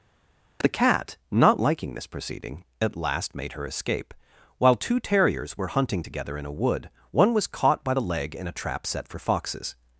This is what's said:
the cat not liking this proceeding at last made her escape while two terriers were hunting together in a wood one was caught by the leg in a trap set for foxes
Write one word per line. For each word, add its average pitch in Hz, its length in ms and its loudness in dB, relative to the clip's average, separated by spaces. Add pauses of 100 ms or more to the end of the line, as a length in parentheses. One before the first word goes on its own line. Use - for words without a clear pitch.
(600)
the - 80 6
cat - 480 2 (140)
not 131 260 6
liking 113 380 0
this - 120 -10
proceeding 65 580 -10 (160)
at - 160 0
last 78 360 -2
made 69 200 -6
her 73 120 -6
escape - 480 -6 (440)
while 127 180 6
two 240 240 -2
terriers 110 580 2
were 95 120 -2
hunting 123 340 0
together 69 340 -6
in 73 120 -6
a 73 40 -6
wood 78 380 -2 (220)
one 208 240 4
was 214 100 2
caught - 380 0
by 131 100 0
the 131 80 2
leg 80 340 -2
in 82 140 -6
a 85 60 -6
trap - 320 -6
set - 200 -4
for - 140 -10
foxes - 560 -2 (240)